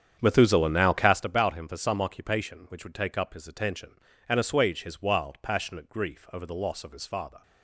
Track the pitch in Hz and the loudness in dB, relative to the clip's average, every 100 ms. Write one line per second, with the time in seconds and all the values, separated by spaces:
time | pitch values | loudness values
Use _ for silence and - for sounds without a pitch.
0 | _ _ 113 131 120 92 80 80 92 85 | _ _ 4 8 8 6 4 4 4 6
1 | 104 95 95 101 104 85 82 87 - 101 | 4 4 0 0 0 -2 -12 -6 -2 0
2 | 95 - - 107 - 80 78 90 90 82 | -2 -4 -4 -4 -4 -14 -18 -16 -14 -8
3 | 98 98 92 82 78 - 107 90 - _ | -6 -4 -6 -10 -16 -6 -6 -6 -14 _
4 | _ _ - 120 113 147 113 82 90 - | _ _ -2 -2 0 2 2 0 -12 -6
5 | 101 98 71 - - 101 - 85 76 113 | 0 0 -2 -12 -4 -4 -4 -12 -12 -6
6 | 95 85 - 90 85 85 98 - 82 80 | -6 -8 -14 -12 -8 -6 -6 -6 -14 -16
7 | - 98 82 - _ _ | -10 -8 -8 -16 _ _